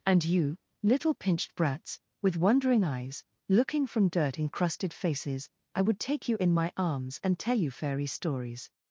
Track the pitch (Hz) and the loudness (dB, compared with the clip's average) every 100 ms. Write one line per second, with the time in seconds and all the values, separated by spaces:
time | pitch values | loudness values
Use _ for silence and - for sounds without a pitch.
0 | - 185 156 180 143 165 _ _ 202 269 | 4 4 4 2 0 -2 _ _ 0 2
1 | 320 - 196 170 - - 156 135 - - | 0 0 0 0 -2 -2 -2 -2 -8 -16
2 | _ _ 196 165 180 262 254 240 175 127 | _ _ -2 2 2 2 2 2 2 -2
3 | 131 - _ _ - 190 262 302 277 226 | -6 -12 _ _ 2 2 2 -2 0 2
4 | 190 180 143 143 151 - 175 - 180 - | 2 2 0 0 -4 0 -2 -2 -6 -2
5 | 175 143 143 135 - _ _ - 196 208 | -2 -2 -4 -6 -8 _ _ -2 0 0
6 | - 285 - 220 180 170 165 - 180 135 | -2 -4 -2 0 2 2 0 -2 -2 -2
7 | 131 - 190 180 226 247 151 - 147 139 | -6 -4 -2 -2 0 0 0 -2 -2 -2
8 | 143 - - 131 123 120 - _ _ | -4 -4 -4 -2 -4 -8 -14 _ _